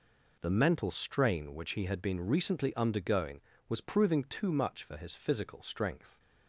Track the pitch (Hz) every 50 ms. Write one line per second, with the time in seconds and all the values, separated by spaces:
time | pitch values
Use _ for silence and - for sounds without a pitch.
0 | _ _ _ _ _ _ _ _ - 87 92 104 131 165 175 - - 90 - -
1 | - - - - 135 117 92 78 73 71 71 78 82 - - 107 98 90 98 90
2 | 95 101 95 90 87 95 131 180 - - 185 143 139 131 - 120 117 117 104 107
3 | 87 - 107 95 82 71 71 71 _ _ - _ _ _ 117 110 - - - 208
4 | 214 180 165 147 131 - - - - 190 160 139 127 - - - - - 82 78
5 | 82 85 - - - - 139 107 98 - - - - - - - 110 92 - -
6 | - - - _ _ _ _ _ _